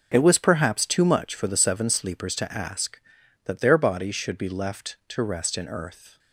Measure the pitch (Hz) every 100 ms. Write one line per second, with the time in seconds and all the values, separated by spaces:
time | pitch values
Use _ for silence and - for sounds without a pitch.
0 | _ 127 165 175 - 160 135 107 - -
1 | 175 143 - - 101 95 - 92 113 -
2 | 95 87 92 - 98 113 90 98 - -
3 | _ _ _ _ - 95 127 156 131 90
4 | 95 - - 90 95 92 98 98 - -
5 | _ - 110 85 - - 87 - 82 -
6 | - _ _